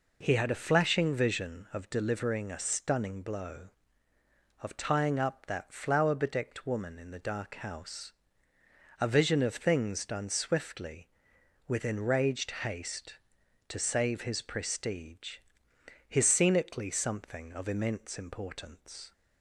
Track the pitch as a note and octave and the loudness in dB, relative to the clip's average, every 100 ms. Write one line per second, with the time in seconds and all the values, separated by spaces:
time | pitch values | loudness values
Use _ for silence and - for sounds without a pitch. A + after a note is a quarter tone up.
0 | _ _ - B2 A#2+ A#2 - D#3+ E3+ - | _ _ 2 4 2 -2 4 4 6 2
1 | D#3+ C3 A#2+ G#2+ F2 E2+ G2 G#2 F2+ A#2+ | 2 4 2 2 -4 -8 -8 -8 -2 -2
2 | G#2+ A2+ A#2+ A2 G2+ F2 - - - C3 | 0 0 0 -2 -4 -6 -4 -4 0 0
3 | G2+ F#2+ F#2 G#2 F2+ E2 F#2 _ _ _ | 0 -4 -6 -6 -6 -10 -16 _ _ _
4 | _ _ _ _ _ _ G#2+ - - D3 | _ _ _ _ _ _ -10 -6 0 2
5 | D3 C#3 C3 - - F#2 - - - C#3+ | 4 2 0 -2 -6 -6 -6 -8 2 4
6 | D#3 C#3+ C#3 C3 - - - A#2+ F2+ E2 | 4 4 0 0 -4 -8 -4 -4 -4 -10
7 | F2 F2+ G#2+ G#2 G2 - G#2+ E2 - - | -12 -8 -6 -6 -8 -8 -8 -8 -10 -14
8 | - _ _ _ _ _ _ _ - - | -14 _ _ _ _ _ _ _ -20 -4
9 | A#2+ C3 D#3 D#3 B2 - - D#3+ G#2+ F#2+ | 4 4 6 4 4 2 4 4 2 -2
10 | - G#2 G2+ - - D#3+ - - E2+ D#2+ | -4 -6 -4 -4 0 0 -2 -10 -10 -10
11 | - _ _ _ _ _ - A#2+ A#2+ G#2+ | -20 _ _ _ _ _ -4 -2 0 0
12 | G#2+ C3 C3+ B2+ - - A#2 F2 F2 - | 2 4 4 2 -6 -4 -4 -4 -8 -10
13 | - - _ _ _ _ _ - - A#2+ | -12 -20 _ _ _ _ _ -4 0 2
14 | A#2+ A#2 B2 A2 - A2 - - A#2 F2+ | 2 0 -2 -4 -4 -6 -4 -2 -2 -4
15 | E2 E2+ - - _ _ _ _ - - | -8 -12 -12 -12 _ _ _ _ -20 -20
16 | _ C#3 A#2+ - F3+ F3+ - - G2+ - | _ 4 4 6 6 6 2 -6 -4 -2
17 | A#2+ G#2 - E2+ E2 F2 G2+ G2+ A2 G#2+ | -2 -4 -6 -12 -10 -6 -2 0 0 -2
18 | - - F#2 - F#2+ - D#2 D#2 - - | -6 -10 -10 -8 -8 -10 -14 -18 -18 -16
19 | - _ _ _ | -16 _ _ _